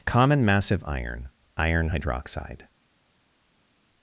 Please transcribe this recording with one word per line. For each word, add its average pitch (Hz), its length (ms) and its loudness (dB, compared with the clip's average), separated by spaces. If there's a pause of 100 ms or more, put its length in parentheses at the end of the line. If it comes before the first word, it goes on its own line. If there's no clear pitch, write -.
Common 135 380 4
massive 101 420 2
iron 62 420 -8 (280)
iron 82 340 0
hydroxide. 69 760 -6 (1400)